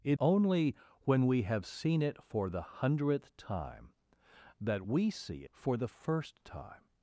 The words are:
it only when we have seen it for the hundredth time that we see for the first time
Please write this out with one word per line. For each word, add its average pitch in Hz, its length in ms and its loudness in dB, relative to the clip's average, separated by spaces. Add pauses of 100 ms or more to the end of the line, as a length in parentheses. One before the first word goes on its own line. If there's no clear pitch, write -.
it 143 160 2
only 175 580 4 (260)
when 131 240 4
we 127 160 4
have 101 240 -2
seen 160 360 -2
it 147 200 -4
for 98 280 -2
the 85 120 -4
hundredth 143 760 -2
time 69 580 -8 (640)
that 104 260 -2
we 165 260 0
see 71 420 -10
for - 260 -4
the 117 100 -4
first - 560 -6
time - 400 -16 (180)